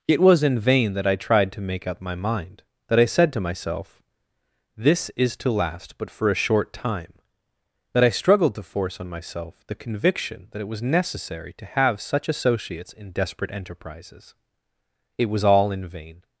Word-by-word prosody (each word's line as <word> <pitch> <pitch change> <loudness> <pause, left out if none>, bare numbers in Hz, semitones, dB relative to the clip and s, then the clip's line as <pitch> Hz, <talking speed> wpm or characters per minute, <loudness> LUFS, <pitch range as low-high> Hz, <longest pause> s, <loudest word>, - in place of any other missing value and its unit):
It 155 +1 +4
was 185 -4 +8
in 135 -5 +2
vain 120 -2 +3
that 100 0 -2
I 95 - +4
tried 100 0 +2
to - - -10
make 95 -1 -6
up 90 0 -6
my 90 -1 -6
mind, 100 -1 -5 0.2
that 115 - +4
I 120 - +8
said 170 +5 +4
to 115 - -3
myself, 90 -1 -7 0.7
'This 150 +10 +2
is 125 -1 0
to 130 - -1
last 85 -4 -4
but - - -7
for - - -1
a - - +1
short 105 -1 +1
time,', 105 -9 -6 0.8
that 125 - +5
I 120 - +8
struggled 180 - +4
to 105 - -9
force 95 -2 -5
on 90 - -9
myself 85 -1 -10
the - - -6
conviction 115 - -2
that 105 - -8
it 100 - -7
was 110 0 -7
necessary 135 - -2
to - - -16
have 130 -2 +1
such 145 +5 -3
associates 120 - -2
in 100 -3 -16
desperate - - -4
enterprises; 85 -4 -13 0.9
it 120 -3 +1
was 105 -1 -2
all 100 0 +6
in 95 -1 -6
vain. 85 0 -15
105 Hz, 185 wpm, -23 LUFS, 90-125 Hz, 0.9 s, was